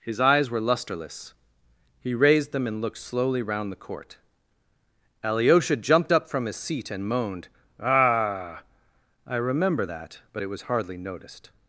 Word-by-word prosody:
His 115 0 -7
eyes 140 +1 +5
were 115 -1 -2
lusterless; 110 -9 -4 0.7
he 125 - -5
raised 145 +3 +5
them 130 -3 -2
and 110 -1 -5
looked 110 -1 -5
slowly 125 +2 -2
round 105 -2 -4
the - - -10
court. - - -13 1.1
Alyosha 115 +8 +4
jumped 160 - +3
up 160 - +3
from 130 -5 -2
his 105 - -6
seat 145 -9 -6
and 100 -1 -6
moaned 105 -6 -4 0.3
"Ah!" 110 -9 +2 0.6
I 125 - -5
remember 140 - 0
that, 80 -4 -10
but - - -6
it 100 - -4
was 100 0 -9
hardly 105 -7 -3
noticed. 90 -1 -13
115 Hz, 155 wpm, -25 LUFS, 100-130 Hz, 1.1 s, eyes